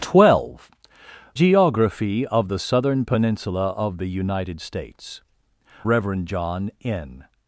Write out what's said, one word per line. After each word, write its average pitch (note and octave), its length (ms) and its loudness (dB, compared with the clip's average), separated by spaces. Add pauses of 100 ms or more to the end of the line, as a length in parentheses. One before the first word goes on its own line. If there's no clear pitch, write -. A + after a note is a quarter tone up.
Twelve C#3+ 680 4 (600)
GEOGRAPHY B2 960 2
OF G#2+ 220 0
THE F#2+ 100 -4
SOUTHERN B2+ 480 0
PENINSULA G#2 640 0
OF G#2 260 -4
THE F#2 100 -6
UNITED F#2 540 -4
STATES - 640 -14 (600)
Reverend G2 440 0
John F2+ 420 -4 (120)
N. C#2+ 420 -8 (240)